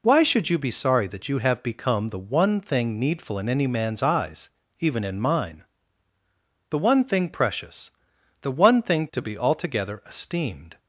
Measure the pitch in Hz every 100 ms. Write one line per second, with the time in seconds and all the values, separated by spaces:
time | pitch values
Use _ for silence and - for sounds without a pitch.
0 | 220 294 311 240 165 170 135 - 135 131
1 | 98 95 - 135 127 123 120 113 131 110
2 | 110 95 95 139 196 208 - 131 117 110
3 | 135 165 - 101 104 131 135 120 113 110
4 | 135 165 80 78 - _ _ _ 170 120
5 | 101 95 127 165 90 80 _ _ _ _
6 | _ _ _ _ _ _ _ 147 190 269
7 | 254 190 180 - 120 - - - - _
8 | _ _ _ _ 143 131 202 247 - 160
9 | 156 - 107 101 123 156 156 117 98 104
10 | - - - 175 143 73 82 -